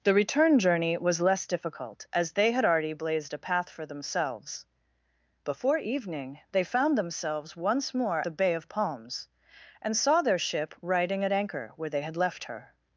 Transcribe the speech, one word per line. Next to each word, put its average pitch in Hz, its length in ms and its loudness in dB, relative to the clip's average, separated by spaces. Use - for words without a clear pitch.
The 196 120 6
return 277 420 6
journey 170 400 4
was 175 240 0
less 190 240 2
difficult, 151 640 -6
as 175 200 0
they 220 220 2
had 247 120 2
already 160 280 2
blazed 156 420 -4
a - 20 -12
path 180 320 -2
for 160 160 -10
themselves. 143 800 -6
Before 254 340 0
evening 170 640 -6
they 190 100 2
found 269 340 2
themselves 160 580 -4
once 202 380 -2
more 208 300 0
the 170 80 -2
Bay 175 240 0
of 165 120 -6
Palms, 139 600 -6
and 220 120 -2
saw 311 280 4
their 208 160 2
ship - 420 -4
riding 180 440 0
at 196 80 0
anchor 190 420 -4
where 160 140 -6
they 143 140 -2
had 160 120 -8
left 175 300 -2
her. 107 300 -12